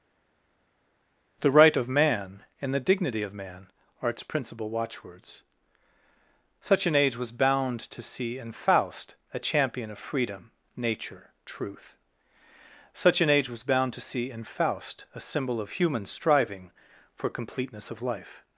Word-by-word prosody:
The 145 - +4
right 155 +2 +9
of 120 - 0
man 120 -9 +1 0.2
and 135 -1 -3
the 140 - +1
dignity 160 - +1
of 100 -1 -6
man 95 -1 -12 0.3
are 120 - +1
its 120 - -4
principal 115 -7 -4
watchwords. 115 0 -7 1.2
Such 195 - +3
an 160 -4 +3
age 140 -4 +4
was 120 -1 -5
bound 130 0 +1
to 120 - -8
see 120 +1 -2
in 115 -3 -10
Faust - - +1 0.2
a - - -4
champion 115 -4 0
of 105 - -11
freedom, 115 -4 -4 0.2
nature, 115 -3 -4 0.2
truth. - - -10 1.0
Such 180 -1 +4
an 165 - +5
age 145 -3 +5
was 120 -1 -7
bound 130 -1 +1
to - - -5
see 125 0 -2
in 115 -2 -10
Faust - - -3
a - - -7
symbol 125 -6 -1
of 105 - -9
human 155 - 0
striving 100 - +3 0.4
for - - -3
completeness 120 -2 -6
of 115 0 -10
life. 120 -8 -6
120 Hz, 150 wpm, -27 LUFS, 110-140 Hz, 1.2 s, right